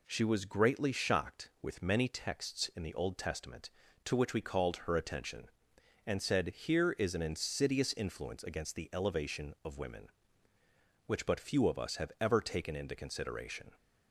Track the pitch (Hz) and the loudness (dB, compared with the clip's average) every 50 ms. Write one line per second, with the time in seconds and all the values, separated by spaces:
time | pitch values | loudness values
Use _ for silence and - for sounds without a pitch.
0 | _ - - - 113 110 110 101 98 98 - 98 107 123 139 - 139 139 120 - | _ -6 0 2 4 4 4 2 0 -2 4 6 6 6 6 4 0 0 0 0
1 | - - 117 78 67 - _ - - - _ _ - 69 - - 92 90 101 117 | 2 4 4 4 4 0 _ -16 -18 -18 _ _ -8 -8 -6 -4 2 2 4 4
2 | 127 123 - - - 104 78 - - - - - - - _ - - 92 - - | 4 2 -2 -4 -6 -6 -6 -4 -8 -10 -4 -4 -6 -4 _ -8 -8 -6 -2 0
3 | 87 98 92 - - - - - - - 62 - - - _ - - - _ _ | -2 -2 -2 -2 -2 -2 -2 -2 -8 -12 -16 -14 -16 -18 _ -20 -20 -20 _ _
4 | _ - 131 123 127 - - 117 - - - 95 90 87 85 - - - 85 82 | _ 0 2 2 2 2 2 -2 -2 2 2 4 4 4 2 -2 0 2 2 2
5 | - - 78 67 64 - - - 58 - _ _ _ _ _ - _ _ _ _ | 2 0 -6 -4 -6 -6 -10 -10 -14 -16 _ _ _ _ _ -20 _ _ _ _
6 | _ - 101 95 - - 104 95 87 87 - - - - 160 165 175 175 - - | _ -4 -2 -2 0 2 2 2 2 0 -6 -6 -2 2 2 4 4 2 2 2
7 | 107 87 90 85 82 80 80 - - - - - 139 135 135 135 131 - - - | 0 0 2 0 0 0 -2 -2 -4 -4 0 2 2 2 4 2 0 0 0 -2
8 | 107 90 - - 71 58 57 - - 87 - 80 78 - - - 80 - - 90 | -2 -4 -2 -6 -8 -8 -8 -8 -10 -6 -6 -4 -6 -4 -6 -8 -8 -4 -2 0
9 | 95 101 85 82 73 71 - - 76 71 - _ _ 80 71 67 67 62 57 52 | 0 2 2 0 -2 -2 -6 -6 -6 -8 -10 _ _ -10 -8 -6 -8 -8 -8 -12
10 | 50 - _ _ _ _ _ _ _ _ _ _ _ _ _ _ _ _ _ _ | -16 -18 _ _ _ _ _ _ _ _ _ _ _ _ _ _ _ _ _ _
11 | _ - 113 - - - 90 - - - - 143 117 92 71 65 62 - - - | _ -2 -2 0 2 0 0 0 0 0 4 4 6 4 4 2 -4 -4 -2 -4
12 | 78 76 - _ 110 107 117 110 - - - 90 - - 78 71 71 64 65 - | -4 -6 -2 _ 2 4 4 4 4 2 -2 -2 -2 -2 -4 -4 -4 -6 -8 -8
13 | - - - - 67 64 58 57 60 - - - - - - _ _ _ _ _ | -8 -8 -6 -6 -4 -4 -4 -6 -6 -6 -8 -10 -10 -14 -20 _ _ _ _ _
14 | _ _ | _ _